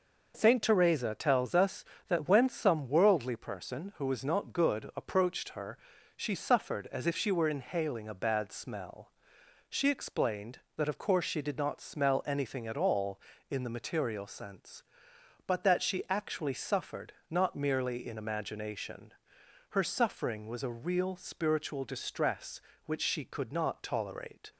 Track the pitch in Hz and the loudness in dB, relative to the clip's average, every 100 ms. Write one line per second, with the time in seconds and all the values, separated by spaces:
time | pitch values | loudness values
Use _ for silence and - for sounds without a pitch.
0 | _ _ _ - 247 254 - 202 175 156 | _ _ _ 4 6 6 4 6 6 4
1 | 117 110 156 131 123 175 196 - - - | 0 0 2 4 4 4 4 0 -18 -20
2 | _ 170 151 208 254 - 208 160 131 147 | _ -2 6 6 6 4 4 4 4 6
3 | 208 170 120 117 - 95 - 127 190 - | 8 6 2 -4 -4 -8 -6 -6 -6 -4
4 | 135 123 131 185 277 135 160 107 104 - | -2 0 0 0 0 2 2 2 -4 -10
5 | - 190 180 - - - 101 120 - - | 0 2 2 -2 -8 -8 -8 -10 -18 -20
6 | - - - 196 - 240 - 107 - 131 | -20 -10 -6 -6 2 2 2 -6 -4 -2
7 | 139 - 214 180 160 147 - 175 156 120 | -2 -2 0 2 2 0 -4 -4 -2 -4
8 | 107 95 113 107 104 - - 107 92 - | -6 -2 0 0 -2 -8 -8 -8 -8 -14
9 | - _ _ - - _ _ - 285 277 | -20 _ _ -20 -20 _ _ 0 0 0
10 | - - 127 104 107 - _ - 151 143 | -6 0 0 0 -8 -12 _ -4 -4 -2
11 | - 185 - 160 143 135 143 - - 151 | 0 0 0 -4 -4 -2 -4 -4 -10 0
12 | 139 135 - 143 127 131 113 120 185 107 | 2 2 0 -2 -2 -4 -6 0 2 2
13 | 98 98 - - _ 135 123 117 - 165 | 0 -6 -16 -20 _ -4 -4 -6 -4 -2
14 | 127 107 101 - 104 95 - - _ _ | -2 -4 -8 -10 -12 -12 -18 -20 _ _
15 | - - - _ - 180 190 180 - 185 | -20 -20 -20 _ -2 2 4 4 2 -2
16 | - 196 - - 147 127 - 190 - 98 | -2 -2 -2 -4 -2 -2 0 -2 -2 -10
17 | - - _ 170 185 151 143 135 127 120 | -10 -18 _ 0 0 0 0 2 0 -4
18 | - 110 107 107 104 107 107 104 - - | -6 -6 -4 -4 -4 -6 -6 -6 -10 -12
19 | 110 - _ - - - _ 202 175 - | -16 -20 _ -20 -20 -20 _ -2 -2 0
20 | 226 - 131 107 107 120 127 120 147 180 | 0 0 -4 -4 -6 -4 -4 -4 -2 -2
21 | 185 180 - - 160 156 - 139 131 131 | -2 -6 -12 -2 0 0 -2 -6 -6 -6
22 | - - 147 101 - - _ _ - 156 | -8 0 0 0 -10 -14 _ _ -6 -2
23 | - - 135 - 120 151 151 - - 123 | -2 -4 -6 -6 -4 0 -2 -2 -4 -2
24 | 101 98 - - - | -2 -6 -10 -14 -20